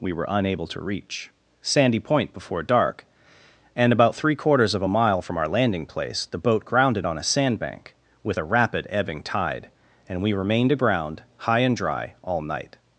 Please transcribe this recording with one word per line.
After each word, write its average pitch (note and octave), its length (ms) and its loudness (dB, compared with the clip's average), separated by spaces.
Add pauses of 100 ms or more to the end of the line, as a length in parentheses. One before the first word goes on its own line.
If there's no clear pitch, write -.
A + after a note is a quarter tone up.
We F#2 100 -4
were E2 160 -2
unable F#2+ 400 0
to - 140 -10
reach. - 480 -8 (320)
Sandy B2 380 2
Point C3 340 0
before F#2 300 -6
dark, G#2 420 2 (720)
and A#2+ 180 4
about A2+ 220 6
three D3+ 200 0
quarters B2+ 380 2
of G2 80 -2
a F#2+ 60 0
mile G2+ 360 2
from F2 160 -8
our D#2 120 -2
landing F#2+ 380 0
place C2+ 400 -6
the - 120 -8
boat A2 260 0
grounded A#2+ 400 2
on E2 140 -2
a D2+ 60 -8
sandbank G#2 720 -2 (280)
with G2+ 160 -2
a E2+ 60 -4
rapid G2 460 2
ebbing E2+ 340 -4
tide, D#2+ 460 -4 (400)
and F2+ 120 -4
we G#2+ 120 2
remained A2 400 2
aground, F#2 500 0 (140)
high A#2 240 0
and B2+ 160 2
dry, D2 360 -4 (100)
all F2 180 -4
night. D2+ 360 -8 (220)